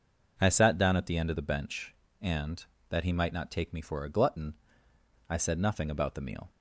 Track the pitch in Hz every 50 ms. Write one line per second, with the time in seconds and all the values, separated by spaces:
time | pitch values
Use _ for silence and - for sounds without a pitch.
0 | _ _ _ _ _ _ _ - 95 95 - - 110 113 78 90 98 92 92 90
1 | - - 85 82 82 82 80 76 73 73 71 73 69 - - - - - _ _
2 | _ _ _ _ 107 92 82 76 73 76 85 - - _ _ _ _ _ 87 85
3 | 82 90 87 87 87 82 80 87 78 - - 87 85 - - 82 78 - 80 71
4 | 71 73 76 104 120 147 - 80 78 76 76 _ _ _ _ _ _ _ _ _
5 | _ _ _ _ _ - 85 82 - - 82 82 95 107 104 - 80 76 73 73
6 | 73 69 - 71 67 62 50 50 - - _ _